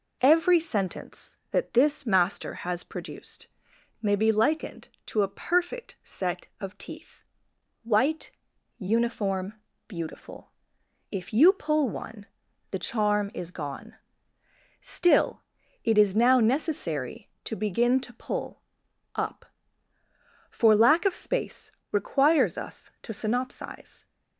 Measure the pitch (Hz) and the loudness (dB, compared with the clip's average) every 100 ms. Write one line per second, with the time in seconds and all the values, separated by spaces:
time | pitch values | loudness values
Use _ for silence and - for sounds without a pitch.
0 | _ _ 262 330 339 349 - 208 185 - | _ _ 4 4 4 2 2 0 -2 -6
1 | - - - - _ 185 - 233 294 - | -10 -10 -12 -14 _ -2 2 4 4 2
2 | 233 190 180 - 156 - 175 180 - 180 | 0 2 2 -2 -8 -8 -6 -6 -6 -8
3 | 160 147 - - - _ _ _ _ _ | -8 -10 -10 -12 -14 _ _ _ _ _
4 | 208 202 220 208 247 320 - - - _ | -2 2 2 2 0 0 -8 -12 -20 _
5 | - 214 202 - - 349 349 - - - | -4 -2 -2 -4 -2 -2 0 -10 -12 -16
6 | - - 180 175 - _ 190 _ - 151 | -12 -4 -4 -4 -12 _ -10 _ -10 -10
7 | - - _ _ _ _ _ _ 226 214 | -14 -20 _ _ _ _ _ _ 0 2
8 | 277 320 - _ _ _ _ _ 185 226 | 2 -2 -12 _ _ _ _ _ -2 0
9 | 233 - 196 190 185 - _ _ _ 170 | 0 -2 -2 -2 -4 -12 _ _ _ -6
10 | 160 - - - - _ _ _ _ _ | -6 -8 -12 -14 -16 _ _ _ _ _
11 | _ 190 - 214 339 - - 311 262 143 | _ -8 -2 6 6 4 0 0 0 -2
12 | - - - _ _ _ _ 180 - 233 | -8 -12 -16 _ _ _ _ -6 -4 -2
13 | 208 208 202 - 175 175 143 135 - - | 0 0 -2 -6 -8 -6 -6 -6 -12 -20
14 | _ _ _ _ _ _ _ _ - - | _ _ _ _ _ _ _ _ -12 0
15 | 349 254 - - _ _ _ _ - 214 | 4 6 4 -6 _ _ _ _ 2 4
16 | 202 190 240 262 220 285 - - - 147 | 4 4 4 4 4 2 -2 -4 -2 -4
17 | 127 - _ _ - 190 214 180 240 262 | -4 -10 _ _ -8 -4 -2 0 2 2
18 | 262 - - 185 - - _ _ _ _ | -2 -14 -4 -4 -4 -12 _ _ _ _
19 | _ - - - - _ _ _ _ _ | _ -4 -4 -6 -20 _ _ _ _ _
20 | _ _ _ _ _ - 226 214 233 330 | _ _ _ _ _ 2 4 6 6 4
21 | 392 - - 151 - - - _ _ 202 | 0 -4 -4 -2 -2 -10 -14 _ _ -4
22 | - - 285 330 202 120 165 - - _ | -2 2 4 4 0 -2 -8 -12 -18 _
23 | - 214 214 247 254 - - - - - | -8 -4 -2 -2 -4 -8 -10 -10 -14 -16
24 | - _ _ | -20 _ _